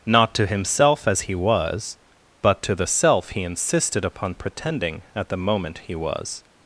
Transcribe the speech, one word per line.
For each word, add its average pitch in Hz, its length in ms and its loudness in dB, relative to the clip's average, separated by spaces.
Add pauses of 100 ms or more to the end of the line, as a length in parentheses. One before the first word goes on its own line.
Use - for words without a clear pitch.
Not 113 300 4
to 110 100 2
himself 110 640 2
as 98 140 2
he 95 140 -6
was, 90 600 -2 (440)
but 101 220 4
to 104 120 0
the 87 120 -2
self 135 420 2
he 101 140 -6
insisted 110 600 -2
upon 92 320 -4
pretending 90 680 -6 (120)
at 101 140 -4
the 95 80 -2
moment 92 420 -2
he - 160 -8
was. - 480 -6 (220)